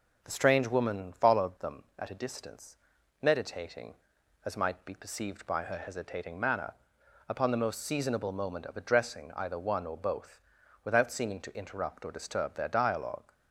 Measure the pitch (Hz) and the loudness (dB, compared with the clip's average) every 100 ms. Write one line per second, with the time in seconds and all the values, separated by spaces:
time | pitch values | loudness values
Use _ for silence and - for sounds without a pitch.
0 | _ _ - - 139 135 117 123 120 101 | _ _ -12 4 6 6 4 2 2 -2
1 | 92 - 113 110 92 - 80 71 _ - | -8 6 6 8 4 -2 -8 -8 _ -10
2 | - 98 120 - - 53 - - _ _ | -10 -6 -8 -8 -14 -16 -20 -20 _ _
3 | _ _ 143 147 104 90 85 - 58 - | _ _ 2 2 0 -8 -10 -10 -14 -18
4 | _ _ _ _ 104 104 92 92 - 98 | _ _ _ _ -8 0 0 0 -12 -12
5 | - - 104 92 - 82 85 90 92 90 | -12 -6 -6 -6 -4 -4 -2 -8 -6 -8
6 | 87 90 87 85 123 113 71 - _ _ | -8 -8 -8 -4 -2 -2 -4 -12 _ _
7 | _ - - - 127 120 113 - - 151 | _ -20 -10 0 2 4 0 -2 -4 -2
8 | 135 113 104 98 98 87 - 104 - 120 | 0 0 -2 -2 -4 -4 -8 -10 4 4
9 | 117 90 76 - 92 87 98 98 85 80 | 4 -10 -12 -6 -4 -2 0 0 -2 -2
10 | 101 90 - - _ _ - - - 117 | -2 -2 -6 -20 _ _ -20 -10 4 4
11 | 127 - 113 95 - - 95 98 90 - | 4 0 -2 -4 -8 -10 -8 -4 -4 -4
12 | 82 - - 98 71 - 76 107 123 85 | -10 -10 -4 -2 -2 -2 0 4 4 0
13 | 62 - - _ _ | -4 -8 -12 _ _